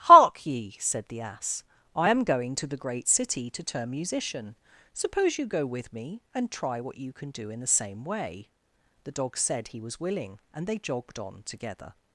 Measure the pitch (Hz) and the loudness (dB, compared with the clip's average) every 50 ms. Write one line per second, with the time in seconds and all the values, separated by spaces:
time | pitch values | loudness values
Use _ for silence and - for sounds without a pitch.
0 | - - 339 330 262 - - - - 160 135 120 110 98 - - - - - 117 | 12 12 12 12 12 10 2 -6 -6 -4 -4 -4 -4 -8 -10 -6 -4 -2 -2 -4
1 | 104 - 123 113 113 107 98 - - - - - - _ _ _ _ _ _ 165 | -6 -8 -10 -10 -10 -10 -10 -10 -8 -6 -6 -6 -8 _ _ _ _ _ _ 2
2 | 165 196 233 262 240 - 147 127 120 123 135 - - 139 143 131 - 131 123 123 | 2 4 4 4 2 2 2 0 0 -4 -4 -6 -4 -6 -6 -6 -6 -6 -6 -4
3 | - - - - 254 - - 135 120 120 - - - - - 139 117 123 131 143 | 2 2 2 2 2 -2 -4 -6 -6 -8 -10 -10 -10 -6 -6 -6 -6 -4 -6 -6
4 | 170 180 254 277 - - - 135 110 104 107 _ _ - - - - _ _ - | -6 -4 -4 -4 -6 -6 -8 -8 -10 -12 -16 _ _ -20 -20 -20 -20 _ _ -6
5 | - 403 - 392 392 349 302 - 285 214 - 165 143 127 123 123 123 - - 113 | -6 -4 0 2 2 2 0 -2 -4 -2 -2 -2 -2 -2 -4 -6 -8 -8 -12 -10
6 | 113 147 196 233 _ _ _ 262 247 233 - - - 135 123 120 120 131 - 120 | -10 -10 -12 -14 _ _ _ -6 -6 -4 -6 -6 -4 -4 -4 -4 -6 -8 -10 -10
7 | 135 131 135 - 143 143 - - 110 107 110 117 127 123 - - 113 101 98 104 | -12 -12 -10 -10 -12 -12 -10 -10 -10 -8 -8 -6 -2 0 0 0 0 -4 -10 -12
8 | 127 165 208 220 160 87 82 98 101 _ _ _ _ _ _ _ _ _ _ _ | -8 -8 -6 -6 -6 -8 -8 -12 -18 _ _ _ _ _ _ _ _ _ _ _
9 | _ 143 139 - 131 123 - - - - 151 123 110 - - 117 110 117 - - | _ -8 -4 -4 -4 -4 -2 -2 0 0 0 -2 -4 -8 -12 -10 -10 -10 -10 -6
10 | 165 180 202 185 120 95 95 101 _ _ - 151 175 196 220 214 - - 135 123 | -6 -4 -4 -4 -6 -10 -14 -18 _ _ -10 -8 -6 -4 -6 -6 -4 -6 -6 -6
11 | - - - - 104 98 98 98 101 - - 110 - 110 95 - - - - _ | -6 -10 -12 -12 -12 -12 -12 -14 -14 -14 -12 -10 -10 -10 -10 -12 -14 -18 -18 _
12 | _ _ | _ _